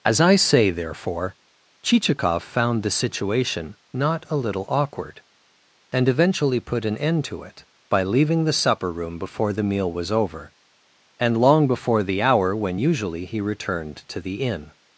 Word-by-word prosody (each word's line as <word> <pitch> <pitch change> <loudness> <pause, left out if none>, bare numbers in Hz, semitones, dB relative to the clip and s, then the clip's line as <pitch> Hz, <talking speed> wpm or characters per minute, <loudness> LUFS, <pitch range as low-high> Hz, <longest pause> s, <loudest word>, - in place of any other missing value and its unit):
As 110 +6 +4
I 175 +4 +8
say, 115 - +6
therefore, 85 +2 -6 0.5
Chichikov 145 - +2
found 120 +3 -1
the 105 - -2
situation 105 -5 -1 0.2
not 155 +5 -1
a 155 - -2
little 100 -9 -3
awkward, 145 0 -3 0.7
and 130 0 +1
eventually 145 -2 +3
put 115 0 -5
an 105 0 -2
end 155 +2 0
to - - -9
it - - -19 0.2
by 95 - +3
leaving 150 - +2
the 155 - +1
supper 90 -8 +2
room 85 0 -8
before 105 +4 -3
the 105 - -3
meal 100 -3 -1
was 85 +3 -5
over, 80 -9 -2 0.7
and 120 -1 +2
long 140 +5 +6
before 120 -3 +1
the 100 0 -2
hour 100 -7 +3
when 100 -3 -3
usually 115 - -1
he 110 +3 -6
returned 90 -7 -5
to - - -8
the 95 +6 -7
inn. 95 - -4
110 Hz, 165 wpm, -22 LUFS, 95-135 Hz, 0.7 s, I